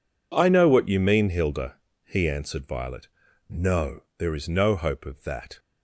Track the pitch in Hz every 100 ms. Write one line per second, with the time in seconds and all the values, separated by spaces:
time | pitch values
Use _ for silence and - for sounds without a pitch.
0 | _ _ _ 127 185 180 175 127 - 95
1 | 95 107 101 87 78 69 64 _ _ _
2 | _ 101 82 71 71 76 67 64 62 62
3 | - _ _ _ _ 82 92 87 71 -
4 | _ _ 85 78 80 87 104 95 82 69
5 | 71 67 - 65 - - _ _